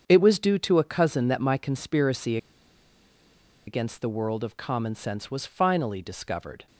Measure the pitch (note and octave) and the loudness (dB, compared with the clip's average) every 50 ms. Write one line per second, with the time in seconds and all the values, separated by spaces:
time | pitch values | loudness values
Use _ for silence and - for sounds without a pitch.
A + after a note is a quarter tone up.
0 | _ - F3+ F#3 F#3 G#3+ G#3+ - - G3+ G3+ F#3+ - - F#3 D#3+ D3+ _ - - | _ 6 6 8 8 6 4 4 0 0 0 0 2 4 4 4 4 _ 2 2
1 | E3+ D#3 - C3+ A#2+ B2 B2+ A#2 C3 C3+ C3 C3 - C#3 C3+ - - - - D3+ | 2 2 2 0 2 2 0 2 0 0 0 0 -2 -4 -4 -4 -4 -2 0 2
2 | C#3+ C3+ B2+ - - A#2+ A2+ A2+ _ _ _ _ _ _ _ _ _ _ _ _ | 2 2 0 -2 -4 -4 -4 -4 _ _ _ _ _ _ _ _ _ _ _ _
3 | _ _ _ _ _ _ _ _ _ _ _ _ _ G#2+ - B2 A#2 A2+ - - | _ _ _ _ _ _ _ _ _ _ _ _ _ -8 -4 -4 -4 -4 -4 -6
4 | - A#2 G#2+ A2 A2 A2 A2 A2 A#2 A2 - - - - C3 A#2+ A2+ A2 A2 - | -6 -4 -2 -2 -2 -2 -2 -4 -6 -8 -8 -10 -6 -4 -4 -2 -2 -4 -6 -6
5 | - A#2 G#2 G#2 - - C3+ C3+ - - - - F#3 F#3 F#3 F3 C#3+ A2 G2+ F#2+ | -6 -6 -6 -6 -8 -8 -10 -10 -10 -12 -2 0 0 2 2 0 -2 -2 -6 -8
6 | F2 - F#2+ - - - F2 E2+ - D#2+ - - - _ _ | -10 -12 -12 -12 -8 -8 -8 -8 -8 -12 -16 -16 -20 _ _